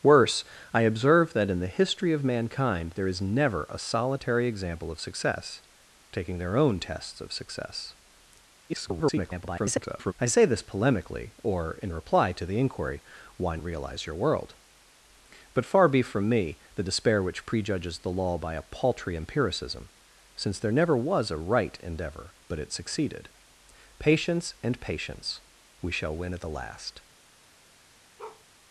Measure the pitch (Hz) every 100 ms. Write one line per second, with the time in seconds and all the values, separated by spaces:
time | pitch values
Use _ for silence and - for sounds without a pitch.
0 | 139 147 110 - - - - 117 113 110
1 | 131 170 165 117 101 90 92 - 190 -
2 | 180 156 135 120 117 - 131 90 82 92
3 | 95 90 98 117 147 87 - - - 113
4 | 127 135 - 120 123 104 90 82 80 82
5 | - - 147 - - - - - - -
6 | - - 90 90 87 113 151 92 - -
7 | - - - - - - - - - -
8 | - - - - - _ - - - 82
9 | 151 - - 87 - 85 104 - - -
10 | 101 - 120 240 208 110 - 98 127 110
11 | - 58 78 - - 92 80 - 101 82
12 | - 180 104 87 85 104 131 - 71 71
13 | - - - - 90 80 85 80 69 -
14 | - 80 139 120 - - - _ - _
15 | _ - - - - - - 196 175 135
16 | 120 107 101 120 82 - - - 95 -
17 | 120 107 92 - - 113 101 95 87 82
18 | 95 92 92 87 82 78 - - 131 -
19 | - 82 82 151 113 - - - - -
20 | - - - - 110 95 107 123 170 131
21 | 135 185 104 78 85 120 90 - - 82
22 | 78 - - - - 78 - - - -
23 | 147 - - - - - - - - -
24 | 151 156 - 170 - - 117 123 - 82
25 | - - - - - - - - 87 -
26 | 78 80 90 87 82 71 57 53 - -
27 | - - - - - _ - - - -
28 | - - 440 - - _ _